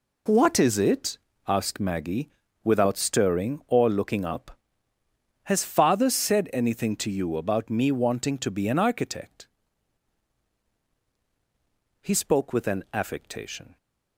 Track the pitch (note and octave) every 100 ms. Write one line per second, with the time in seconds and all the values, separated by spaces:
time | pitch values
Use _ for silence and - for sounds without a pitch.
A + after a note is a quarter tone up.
0 | _ _ - G#3+ E4 - C3+ G#2 A2 C4+
1 | - - _ _ - G2 - - G2 E2+
2 | D#2 G#2 D3 _ _ _ A2 G#2 G2 -
3 | - - F#2+ F2 G#2 D3 _ B2 A#2+ G2+
4 | G2+ G#2+ F2 E2 - - _ _ _ _
5 | _ _ _ _ - G3 - - D#3 G3
6 | B3+ - - G#3 F#3 B2+ A#2+ A2+ A2+ G#2
7 | G#2+ F#2+ F2+ D#2+ E2+ A2 - A2 C#3 C3
8 | A#2+ B2 C#3+ C3+ A#2 G2 G2+ C#3+ A3+ A#3+
9 | C3 - - _ - _ _ _ _ _
10 | _ _ _ _ _ _ _ _ _ _
11 | _ _ _ _ _ _ _ _ _ _
12 | - G3 - C#3+ - A#2+ G#2+ F#2+ - A2
13 | F#2+ D2+ _ - - - - - _ _
14 | _